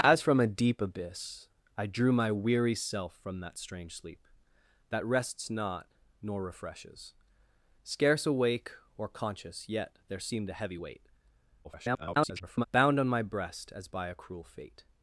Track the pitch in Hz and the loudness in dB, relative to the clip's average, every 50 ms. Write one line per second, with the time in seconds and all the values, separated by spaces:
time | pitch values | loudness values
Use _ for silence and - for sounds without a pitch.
0 | - 135 160 160 - 156 143 131 120 110 101 - 120 120 117 - 107 95 - 98 | 10 8 8 8 8 6 8 8 6 4 4 4 4 4 4 2 -2 -4 -4 -6
1 | 87 85 - - - - - - - _ _ _ _ _ _ - 104 104 92 110 | -8 -6 -8 -10 -12 -12 -12 -16 -18 _ _ _ _ _ _ -6 -6 -4 0 4
2 | 123 127 127 120 113 110 107 101 101 117 120 120 120 117 113 - - - - 101 | 4 6 6 6 4 2 2 2 2 4 4 4 4 2 2 0 -4 -4 -4 -4
3 | 92 90 - - _ 98 95 92 90 85 - - - - 95 90 87 82 - - | -6 -6 -10 -10 _ -8 -8 -6 -8 -8 -10 -10 -12 -10 -10 -10 -10 -10 -12 -12
4 | - 82 - _ _ _ - _ _ _ _ _ _ _ _ _ _ _ 113 110 | -12 -14 -14 _ _ _ -20 _ _ _ _ _ _ _ _ _ _ _ -4 -4
5 | 92 113 127 127 120 - - - - - 113 110 107 98 90 87 - _ _ _ | 0 2 2 2 2 0 -8 -10 -8 -6 -4 -2 -2 -2 -4 -6 -8 _ _ _
6 | _ _ _ _ - 101 101 98 95 90 85 - - 85 - - - - - - | _ _ _ _ -8 -6 -4 -4 -4 -6 -8 -8 -10 -12 -12 -12 -16 -18 -18 -18
7 | - - _ _ _ _ _ _ _ _ _ _ _ _ _ _ _ - - - | -18 -18 _ _ _ _ _ _ _ _ _ _ _ _ _ _ _ -10 -2 2
8 | 147 143 151 151 - 160 143 127 123 120 120 117 _ - - - _ _ _ - | 4 4 4 4 2 0 2 4 4 2 2 0 _ -12 -18 -18 _ _ _ -10
9 | 110 104 - - 117 107 101 - - 92 92 - - - 107 107 95 - _ - | -10 -8 -6 -4 -4 -4 -4 -6 -12 -14 -14 -14 -8 -4 -4 -4 -4 -6 _ -20
10 | _ _ 98 90 - - 120 110 104 95 87 - 110 95 92 85 85 76 - - | _ _ -10 -8 -6 -4 -4 -4 -4 -6 -6 -6 -8 -8 -6 -8 -10 -12 -12 -16
11 | _ _ _ _ _ _ _ _ _ _ _ _ _ - - - - 120 123 - | _ _ _ _ _ _ _ _ _ _ _ _ _ -18 -16 -6 -4 -4 -4 -2
12 | - 85 87 147 151 - 90 92 95 - - - 120 _ - 123 135 143 143 143 | -4 -2 0 2 2 0 0 -8 -12 -6 -2 -2 -2 _ 4 4 6 6 4 2
13 | 135 127 123 117 110 98 113 104 92 - - - - - - - 92 - - 92 | 2 2 2 0 -2 -2 -4 -4 -4 -4 -8 -14 -16 -12 -12 -14 -12 -8 -6 -6
14 | 90 87 90 - - - 92 87 82 - - - 73 - _ - _ _ _ _ | -6 -6 -8 -12 -14 -14 -12 -14 -14 -14 -16 -16 -16 -16 _ -20 _ _ _ _